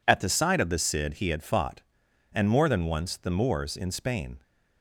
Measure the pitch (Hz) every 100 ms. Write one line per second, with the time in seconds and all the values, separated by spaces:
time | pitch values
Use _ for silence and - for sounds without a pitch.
0 | - 113 95 - 165 185 90 85 - 78
1 | 76 78 90 78 - 107 69 - _ _
2 | _ _ _ 110 104 120 156 104 82 78
3 | 87 - 92 90 127 80 71 - 92 -
4 | 131 117 65 64 _ _ _ _